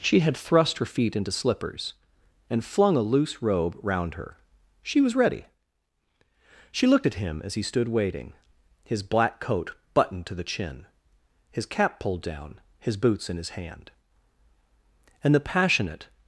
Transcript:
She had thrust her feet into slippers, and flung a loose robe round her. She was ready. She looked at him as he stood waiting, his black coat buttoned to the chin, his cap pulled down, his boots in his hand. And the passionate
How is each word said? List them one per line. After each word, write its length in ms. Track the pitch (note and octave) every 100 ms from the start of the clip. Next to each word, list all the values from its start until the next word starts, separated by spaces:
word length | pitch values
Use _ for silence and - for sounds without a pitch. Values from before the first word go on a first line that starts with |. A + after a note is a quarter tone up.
She 200 | - F#3+
had 140 | D#3+
thrust 440 | C3 - E3 D#3 -
her 60 |
feet 300 | A#2+ - A2+
into 160 | G#2 G2
slippers, 600 | F#2+ B2+ G#2 D2+ - - - _ _ _ _ _
and 160 | A#2
flung 320 | - - G3+ D3
a 40 |
loose 420 | G#2+ C3+ D3+ -
robe 340 | A2 F#2+ E2+ -
round 320 | G2+ F#2 E2+
her. 220 | E2+ - - _ _ _ _
She 180 | - C#4+
was 160 | C4+
ready. 300 | B3 A#3+ - - _ _ _ _ _ _ _ _ _ _ - _
She 160 | - B3+
looked 200 | C4+
at 100 | D3
him 260 | G2+ F#2+ D#2
as 120 | F#2+
he 80 | G#2+
stood 260 | G2+ B2+ A#2+
waiting, 440 | A2+ G2 D2+ A#1 - _ _ _ _
his 180 | - A2
black 380 | G2+ A2 A2+ -
coat 340 | - G2 - - _
buttoned 320 | - - F#2 E2+
to 80 |
the 100 | F2
chin, 400 | E2+ - F2 C2 - _ _ _ _ _ _
his 140 | -
cap 340 | - - G3+ -
pulled 240 | G#2 F2+
down, 380 | F2 D2+ D2+ - _ _
his 160 | -
boots 340 | G2+ A#2 G2+ -
in 60 |
his 160 | F2 E2
hand. 400 | - E2+ - - _ _ _ _ _ _ _ _ _ _ _ _ _
And 140 | D3
the 60 | D3
passionate 680 | C#3+ F#3 F#3 - F2+ D#2 - _